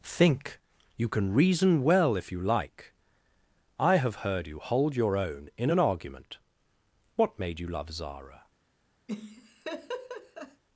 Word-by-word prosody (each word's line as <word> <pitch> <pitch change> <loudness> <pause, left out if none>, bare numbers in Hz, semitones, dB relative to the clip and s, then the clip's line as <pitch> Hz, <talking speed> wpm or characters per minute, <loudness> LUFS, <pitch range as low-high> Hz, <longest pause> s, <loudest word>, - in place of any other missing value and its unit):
"Think! 150 -6 +2 0.4
You 115 - -1
can 105 -3 -1
reason 170 - +4
well 165 - +5
if 95 - -6
you 90 -1 -7
like 95 - -3 0.8
I 185 +3 +5
have 125 - -3
heard 95 -4 -3
you 75 0 -12
hold 135 - 0
your 110 -5 +1
own 75 -7 -5
in 120 +5 0
an 170 - +3
argument. 80 - -2 0.8
What - - +2
made 85 -3 -6
you 85 - -8
love 80 -2 -7
Zara?" 70 -4 -11
100 Hz, 130 wpm, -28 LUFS, -, 0.8 s, well